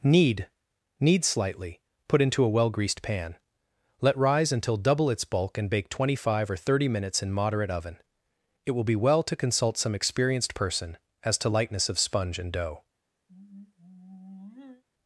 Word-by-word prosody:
Knead 140 - +5 0.5
knead 165 +4 +5
slightly, 95 -5 -2 0.3
put 150 - +4
into 135 -1 +3
a - - +3
well 115 +1 +3
greased 105 -2 -2
pan. 90 -6 -6 0.6
Let 135 +1 +3
rise 140 +3 +3
until 115 -2 -1
double 140 +8 +2
its 115 - -1
bulk 95 +1 -4
and 105 -2 -3
bake 100 -2 -2
twenty 135 -2 -2
five 110 -2 0
or 95 - -3
thirty 135 +8 +1
minutes 100 -6 -1
in 100 -1 -5
moderate 105 0 -1
oven. 85 -1 -7 0.7
It 140 - -1
will 120 -3 -2
be 115 - +1
well 140 +9 +4
to 165 - -4
consult 120 -5 0
some 110 -2 0
experienced 125 +4 0
person 90 -3 -4 0.3
as 110 -2 +3
to 115 - 0
lightness 110 -4 0
of - - -6
sponge 90 -4 0
and 90 -1 -9
dough. 85 -5 -6
110 Hz, 165 wpm, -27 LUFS, 95-135 Hz, 0.7 s, Knead